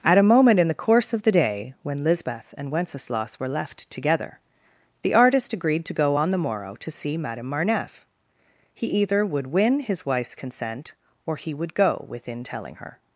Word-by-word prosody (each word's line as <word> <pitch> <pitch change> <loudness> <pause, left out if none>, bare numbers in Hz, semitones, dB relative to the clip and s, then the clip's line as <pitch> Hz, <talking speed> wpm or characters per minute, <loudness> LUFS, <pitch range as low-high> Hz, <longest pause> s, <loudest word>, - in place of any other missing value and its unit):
At 175 +3 +6
a 200 - +8
moment 230 -1 +7
in 170 - +5
the 160 - 0
course 230 +6 +3
of 220 -2 -1
the 220 - +5
day 125 - +1
when 145 0 -5
Lisbeth 160 -9 -2
and 140 -1 -8
Wenceslas 140 -9 -4
were 130 - -4
left 150 +3 -4
together, - - -1 0.6
the - - 0
artist 250 0 +5
agreed 165 -5 -1
to - - -5
go 145 -1 +2
on 155 +5 +1
the 190 - +1
morrow 105 - -4
to 160 - -6
see 150 +1 -4
Madame 120 -5 -6
Marneffe 160 +11 -2 0.7
he 230 - -3
either 205 0 +1
would 140 -8 -4
win 215 - +3
his 200 - -4
wife's 125 -3 -2
consent, 125 0 -8 0.3
or 160 -1 -3
he 160 - -7
would 160 +2 -6
go 200 -2 +2
within 120 0 -9
telling - - -9
her. - - -15
160 Hz, 190 wpm, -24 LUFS, 130-200 Hz, 0.7 s, a